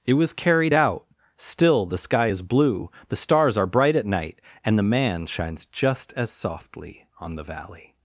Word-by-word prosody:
It 125 - +3
was 160 +3 +2
carried 165 -3 +2
out 150 0 +2 0.3
still 165 - +2
the 90 +1 -5
sky 115 +5 +1
is 95 -4 -2
blue, 125 +2 0 0.2
the - - -4
stars 155 -7 +3
are 100 -2 +2
bright 135 - +3
at 130 - 0
night, 95 -6 -5 0.2
and 110 -1 +2
the - - +1
man 105 -6 0
shines 80 -1 -7
just 135 -1 -2
as 120 -3 -2
softly - - -9
on 85 -2 -11
the 75 - -11
valley. - - -15
115 Hz, 185 wpm, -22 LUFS, 90-145 Hz, 0.3 s, It